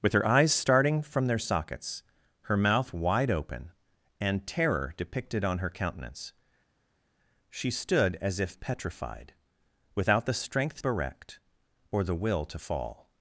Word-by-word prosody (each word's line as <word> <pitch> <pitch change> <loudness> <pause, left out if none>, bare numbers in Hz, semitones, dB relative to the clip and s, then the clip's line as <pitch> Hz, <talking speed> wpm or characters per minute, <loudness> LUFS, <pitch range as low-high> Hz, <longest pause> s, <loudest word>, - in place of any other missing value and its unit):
With 105 - +2
her 100 +1 +5
eyes 135 +7 +7
starting 145 +2 +5
from 140 -3 -1
their 115 -2 +2
sockets, 85 -8 -3 0.4
her 100 - 0
mouth 105 +6 +3
wide 90 +10 +1
open, 75 - -4 0.5
and 100 -1 -1
terror 150 - 0
depicted 110 +5 -4
on 90 -2 0
her 95 -1 -2
countenance, 65 -6 -7 1.2
she - - -3
stood - - +2
as 100 -1 -2
if 95 -1 -3
petrified, - - -8 0.6
without 105 +3 +3
the 130 - 0
strength 135 +5 -2
erect 100 - -4 0.5
or 105 -1 +1
the 90 -1 -2
will 100 -4 -1
to - - -10
fall. - - -7
105 Hz, 140 wpm, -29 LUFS, 90-130 Hz, 1.2 s, eyes